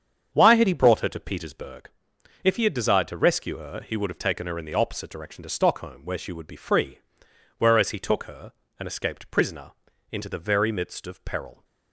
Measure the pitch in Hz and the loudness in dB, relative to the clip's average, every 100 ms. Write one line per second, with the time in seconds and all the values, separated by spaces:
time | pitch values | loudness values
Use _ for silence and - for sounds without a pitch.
0 | _ _ _ 131 196 226 220 156 127 90 | _ _ _ 6 8 8 4 6 6 6
1 | 95 95 - 92 - - 67 65 - _ | 2 -4 -6 -6 -6 -10 -12 -12 -18 _
2 | _ _ _ _ 190 185 220 131 110 98 | _ _ _ _ -2 0 -2 0 2 2
3 | 87 85 160 - - 76 76 92 117 110 | 2 2 2 2 -6 -8 -8 -10 -6 -4
4 | 98 - 98 90 87 85 78 87 113 - | -2 -2 -2 -2 -4 -6 -2 0 0 -4
5 | 87 80 78 - 80 - 185 - 85 - | -10 -12 -12 -14 -10 0 0 0 -12 -12
6 | 80 90 - 82 78 - - 196 71 - | -6 -6 -6 -8 -10 -16 0 0 0 -10
7 | _ _ _ _ _ _ 117 113 101 101 | _ _ _ _ _ _ 4 4 2 -4
8 | - 107 - 69 101 _ _ _ 92 - | -2 -2 -2 -14 -16 _ _ _ -10 -6
9 | 90 78 - - 127 78 71 _ _ _ | -6 -6 -4 -2 -2 -4 -16 _ _ _
10 | _ 107 98 87 90 101 110 104 90 - | _ -8 -6 -8 0 0 2 -2 -6 -8
11 | - 92 - 82 67 - _ _ _ | -12 -10 -6 -6 -8 -18 _ _ _